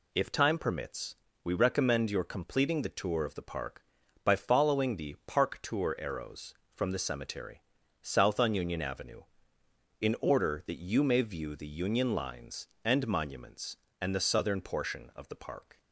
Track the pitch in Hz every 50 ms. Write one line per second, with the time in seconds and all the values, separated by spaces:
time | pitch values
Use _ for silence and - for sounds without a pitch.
0 | _ _ _ 90 95 - - - 143 147 165 165 - 120 90 71 58 - - -
1 | - - - _ _ _ _ _ _ 90 90 87 117 127 - - 131 123 120 117
2 | 117 107 101 95 87 - - 101 87 - - 135 139 143 165 156 117 87 - -
3 | - 92 82 80 76 71 - - - - - 65 58 60 _ - _ _ _ _
4 | _ _ _ _ _ 104 101 95 - - 123 135 151 151 143 139 135 131 110 82
5 | 76 73 71 _ _ - - 139 135 - - - - - 117 101 90 80 - -
6 | 78 71 67 64 58 52 52 - - - - _ _ _ _ - 101 92 95 92
7 | - - 80 71 67 - - 69 58 53 55 - _ _ _ _ _ _ _ _
8 | - - - 113 98 107 104 - 123 113 107 98 87 85 87 82 76 67 67 -
9 | - 60 57 - - _ _ _ _ _ _ _ _ _ _ _ _ _ _ _
10 | 110 110 113 - - 123 143 123 92 80 76 78 - - 87 65 87 92 104 131
11 | 147 139 123 131 120 107 98 82 78 76 73 71 76 73 73 80 90 98 113 120
12 | 131 127 107 80 67 64 62 62 60 57 - - - _ _ _ _ 110 123 143
13 | 131 113 101 82 78 73 67 64 60 55 57 - - - - _ _ _ _ _
14 | 95 95 95 95 - - - 113 - 107 101 95 - - - 76 71 - - 67
15 | 58 62 _ - - _ - _ - - - - - _ - _ _ _